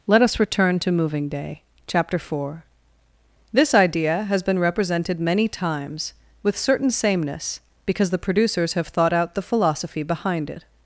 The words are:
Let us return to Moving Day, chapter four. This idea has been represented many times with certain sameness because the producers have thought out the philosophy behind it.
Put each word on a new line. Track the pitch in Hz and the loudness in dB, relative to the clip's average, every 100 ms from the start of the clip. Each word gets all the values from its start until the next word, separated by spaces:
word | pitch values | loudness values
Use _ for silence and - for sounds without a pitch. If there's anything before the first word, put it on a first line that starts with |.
| - | 4
Let | 214 | 6
us | 240 - | 6 2
return | 208 - 185 180 | -2 2 2 2
to | 190 | 0
Moving | 175 160 151 143 | 0 0 -2 -4
Day, | 143 147 151 _ _ - | -6 -10 -14 _ _ -2
chapter | 175 165 175 | -2 0 -4
four. | - 151 139 160 _ _ _ _ _ _ _ _ _ | -4 -6 -6 -10 _ _ _ _ _ _ _ _ _
This | 220 302 | 2 4
idea | 220 185 165 156 170 208 | 4 4 2 0 0 0
has | 196 | -2
been | 185 190 | 0 0
represented | 170 170 185 170 170 165 | 0 0 -2 -2 -2 -2
many | 165 190 220 | 0 2 0
times | - 175 151 143 156 - _ _ _ | -2 -4 -4 -6 -10 -10 _ _ _
with | 208 - | -4 0
certain | - 269 269 | 0 2 0
sameness | - 214 185 147 156 - - _ _ | 0 0 0 -2 -6 -8 -10 _ _
because | - 190 190 | -6 0 0
the | 175 | 0
producers | - 190 226 - 170 | 0 0 2 0 -2
have | 180 165 | -2 -2
thought | - 165 | 0 2
out | 170 170 | 2 0
the | - | -4
philosophy | - 233 175 143 - 156 | -2 0 2 0 -6 -6
behind | 151 165 196 170 147 | -4 -4 -2 -2 -4
it. | 143 - _ | -10 -16 _